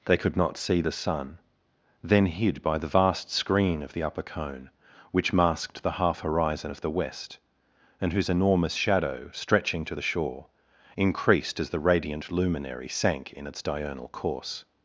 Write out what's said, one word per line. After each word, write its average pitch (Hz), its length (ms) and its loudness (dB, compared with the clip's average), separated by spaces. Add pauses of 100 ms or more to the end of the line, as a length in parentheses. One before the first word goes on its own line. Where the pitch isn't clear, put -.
They 92 120 4
could - 180 0
not 87 220 2
see 87 240 2
the 80 120 0
sun, 76 480 -4 (640)
then 101 240 6
hid 90 360 0
by 78 160 0
the 78 100 -4
vast 95 420 4
screen 95 520 0
of 69 100 -10
the 85 100 -4
upper 80 200 -4
cone, 69 480 -8 (420)
which 90 220 2
masked 87 480 2
the 87 100 0
half 85 300 0
horizon 78 500 0
of 71 120 -10
the 78 80 -2
west, 78 500 -6 (600)
and 90 120 0
whose 92 180 0
enormous 90 440 4
shadow 76 580 0
stretching - 540 0
to - 100 -8
the 73 80 -6
shore 71 460 -4 (500)
increased 95 640 2
as 76 100 -2
the 82 100 -4
radiant 78 500 0
luminary 71 580 -2
sank 73 440 -2
in 71 140 -12
its - 160 -12
diurnal 73 460 -6
course. - 580 -8 (200)